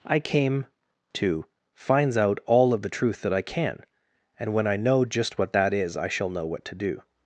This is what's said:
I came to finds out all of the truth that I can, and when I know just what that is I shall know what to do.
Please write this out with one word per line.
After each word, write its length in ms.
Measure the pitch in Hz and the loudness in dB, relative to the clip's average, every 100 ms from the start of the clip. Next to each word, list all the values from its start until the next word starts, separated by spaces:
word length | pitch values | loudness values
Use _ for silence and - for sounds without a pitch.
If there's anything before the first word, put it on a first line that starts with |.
I 140 | - 156 | 0 -2
came 460 | - 147 139 135 131 _ _ _ _ | 2 0 2 0 -4 _ _ _ _
to 320 | - 98 80 - _ _ | -2 -2 -2 -6 _ _
finds 440 | _ - 135 143 113 | _ 0 2 2 2
out 220 | 104 101 | 2 0
all 280 | - 120 127 | 2 4 4
of 80 | 113 | 2
the 80 | 98 | -4
truth 320 | - 120 101 | -2 -2 -2
that 120 | 101 | -2
I 80 | 95 | -2
can, 420 | - - 143 - - _ _ _ _ - | -2 -4 -4 -6 -18 _ _ _ _ -8
and 140 | 110 | -2
when 140 | 107 107 | 0 0
I 100 | 101 | 2
know 280 | 117 131 | 2 2
just 320 | 123 117 113 - | 2 0 -2 -2
what 160 | 95 | 0
that 200 | 101 98 | 2 2
is 240 | 101 90 82 | 0 -2 -4
I 100 | 90 | -4
shall 220 | - 95 | -4 -4
know 160 | 90 | -4
what 200 | 80 82 | -6 -8
to 100 | - | -10
do. 260 | 90 98 - _ _ | -6 -6 -6 _ _